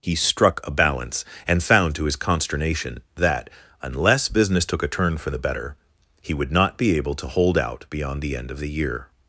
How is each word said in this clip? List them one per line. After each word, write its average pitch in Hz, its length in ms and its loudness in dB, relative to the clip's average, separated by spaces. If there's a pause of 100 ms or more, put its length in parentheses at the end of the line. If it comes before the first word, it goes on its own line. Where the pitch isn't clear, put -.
He 87 140 0
struck - 480 4
a 73 80 -8
balance, 69 520 0 (240)
and 87 140 2
found 90 340 4
to 78 100 -2
his 71 100 0
consternation 80 840 -2 (140)
that, 82 360 0 (320)
unless 78 460 2
business 95 360 2
took - 180 -2
a 76 60 -2
turn 85 300 -2
for - 120 -6
the 69 80 -6
better, 65 380 -6 (460)
he - 100 -6
would 71 180 -2
not 90 280 2
be 104 180 2
able 71 200 -2
to - 120 -10
hold 90 300 4
out 60 320 -4
beyond 71 320 -4
the 71 140 -4
end 64 140 -8
of 67 100 -10
the 73 100 -6
year. 67 400 -4 (180)